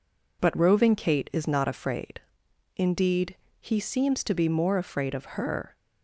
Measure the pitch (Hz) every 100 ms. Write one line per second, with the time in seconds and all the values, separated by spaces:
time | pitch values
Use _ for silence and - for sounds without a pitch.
0 | _ _ _ _ 180 156 175 208 226 214
1 | - 147 - 160 151 143 135 127 135 117
2 | - - _ _ _ _ _ - 180 175
3 | 185 180 180 - _ _ - 214 - 254
4 | 277 262 - 170 160 160 175 196 175 -
5 | 135 131 - - - 156 - _ _ _